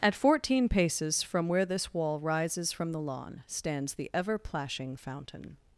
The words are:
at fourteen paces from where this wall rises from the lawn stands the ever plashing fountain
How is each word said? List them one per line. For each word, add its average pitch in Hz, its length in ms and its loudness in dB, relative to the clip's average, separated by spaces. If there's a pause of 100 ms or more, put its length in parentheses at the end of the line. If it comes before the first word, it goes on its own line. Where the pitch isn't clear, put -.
at 208 120 6
fourteen 262 520 4
paces 156 540 2
from 170 260 0
where 180 200 4
this 185 260 -4
wall 156 280 0
rises 160 520 0
from 165 200 -4
the 160 80 -2
lawn 135 460 -6
stands 143 500 -4
the - 180 -6
ever 202 240 0
plashing 135 580 -6
fountain 135 640 -12 (200)